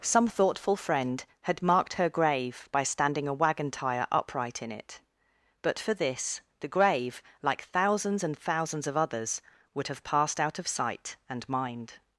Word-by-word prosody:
Some 230 0 +6
thoughtful 200 -1 +2
friend 130 -5 -1 0.2
had 180 -1 -2
marked 180 +1 +4
her 180 -2 +3
grave 145 -7 0
by 140 0 +3
standing 145 +1 +1
a 140 - -1
wagon 155 -1 +2
tire 125 -2 -1
upright 120 0 -1
in 115 -1 -7
it. 105 - -13 0.6
But - - 0
for 220 - 0
this, 130 - -1 0.2
the 145 - -7
grave, 180 -11 +3 0.2
like 140 -2 0
thousands 200 +1 +2
and 150 -4 -2
thousands 160 -3 -2
of 145 - -4
others, 115 -8 0 0.3
would 140 -1 -3
have 140 -2 -8
passed 150 +1 +2
out 155 +2 0
of 185 - -7
sight - - -2
and 125 -2 -8
mind. 125 -3 -4
145 Hz, 165 wpm, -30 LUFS, 130-175 Hz, 0.6 s, Some